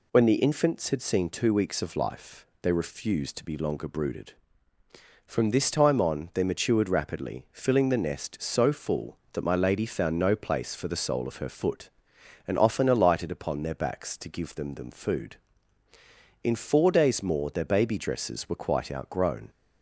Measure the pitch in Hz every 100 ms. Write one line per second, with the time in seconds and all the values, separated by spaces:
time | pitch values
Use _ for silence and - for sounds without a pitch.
0 | _ 127 113 107 139 151 165 165 - 131
1 | - 104 85 - 120 104 92 - 87 -
2 | 57 - - - _ _ 90 87 78 -
3 | 107 90 67 - - 76 76 73 73 78
4 | 73 62 50 - _ _ _ _ _ -
5 | - _ _ - 110 123 - 151 147 135
6 | 87 76 85 - 92 87 - 113 98 87
7 | 69 80 64 58 - - - 131 135 127
8 | 80 71 - - - - 123 147 - 76
9 | 57 - _ - - 90 92 98 110 -
10 | 82 82 92 107 - 73 62 - 82 82
11 | - 65 64 - 67 - 90 - - _
12 | _ _ - - - 95 113 - 131 123
13 | 90 82 82 82 - 73 80 80 73 -
14 | - - 80 87 80 - 71 67 62 -
15 | - 78 57 - _ _ _ _ _ -
16 | - - _ _ 120 117 - 151 180 170
17 | 147 - 95 76 73 87 80 101 113 104
18 | - 62 - 57 - 85 - 69 - 67
19 | - 90 90 57 55 _ _ _